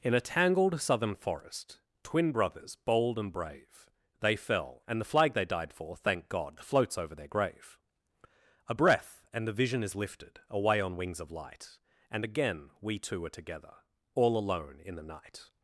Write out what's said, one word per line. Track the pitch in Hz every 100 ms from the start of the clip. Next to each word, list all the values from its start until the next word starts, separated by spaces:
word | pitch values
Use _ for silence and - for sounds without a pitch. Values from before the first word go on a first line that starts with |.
In | 127
a | 120
tangled | - 170 180 185 190 160
Southern | - 120 110
forest, | 98 - 82 - - - - _ _
Twin | - 160 165
brothers | 117 95 - -
bold | - - 113 120 113
and | 101
brave, | 90 80 71 _ - - _ _ _
They | 107
fell; | 107 - 101 65 64 -
and | 113
the | 107
flag | 151 156
they | 117
died | 92 90 80
for, | - 80
Thank | 92 - 90 -
God! | 92 71 -
floats | - 139 120 -
over | 82
their | 76 73
grave. | 104 98 - - - _ _ _ _ - _ _ _
A | -
breath, | 117 175 - - - _
and | 117 113
the | 104
vision | 127 127
is | 101 98
lifted | 101 - - - _
Away | 101 104 107
on | 95 90
wings | 90 85
of | 78
light, | 80 73 - - - _ _ _
And | 110
again | 110 107 131 82 73 _
we | 107 107
two | - 95 82
are | -
together, | 82 80 - - _ _ _
All | - 120 113
alone | 98 90 71 -
in | 98 85
the |
night. | 78 78 - - - _